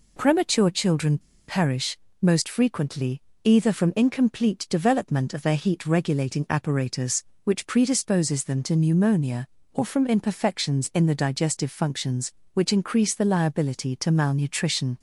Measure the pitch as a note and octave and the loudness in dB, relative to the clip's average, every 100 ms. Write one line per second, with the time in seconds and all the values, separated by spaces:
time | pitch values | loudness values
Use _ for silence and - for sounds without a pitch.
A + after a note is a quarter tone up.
0 | _ - C4+ E4 - - F#3+ - F#3+ D#3 | _ 0 2 2 2 2 2 2 0 2
1 | D3+ D3 _ _ - G3 D#3 C3 - - | 2 0 _ _ -6 0 0 0 -6 -10
2 | - _ F3+ E3 - - B3 - C#3+ C#3 | -20 _ 2 2 0 0 0 0 -6 -4
3 | C3 C3 - _ A3+ A3+ A3+ F#3 F3 G3 | -4 -6 -12 _ 4 4 4 2 0 2
4 | B3+ - B3 - A#3 F#3+ - F3 G3+ C4 | 0 2 0 2 -2 -2 -4 0 2 0
5 | - C#3 C3 D#3 D#3 D3+ G3 E3+ D3+ E3 | 0 -2 -2 -2 -2 0 0 -2 0 0
6 | E3+ C#3+ C3+ C#3+ D3 D3+ - C#3 B2+ - | 2 -2 -2 -4 -2 -2 -2 -2 -2 -4
7 | B2+ - - - - F#3+ - A#3+ B3+ C4 | -4 -4 -8 -6 -2 -2 0 0 2 0
8 | - F#3+ D#3 C#3+ - C3+ C3+ D#3+ D#3+ E3 | 0 0 0 -2 -2 -4 0 0 2 4
9 | G#3 G3 C3+ B2 C3 - _ - B3 C#4 | 2 2 0 -4 -8 -16 _ -6 -2 -2
10 | B3+ A3 G#3+ - G#3 - - C#3 B2+ F3 | 0 0 0 -2 -2 -2 -2 -2 -2 0
11 | E3 D3 C#3 C3 D#3+ - C#3 - D3 C#3 | 2 2 -2 0 -2 -2 -6 -4 -4 -4
12 | C3+ B2 - - - - F3+ G3+ F#3 A#3 | -4 -4 -6 -12 -6 -2 0 0 2 0
13 | G#3 - G3+ F#3 D#3+ D#3 C#3+ B2+ C3 B2+ | 0 0 0 2 0 0 -2 -4 -6 -2
14 | E3+ D#3+ C#3+ C#3 C#3+ - D#3+ - C3 B2 | 0 2 2 0 -2 -2 -2 -2 -4 -4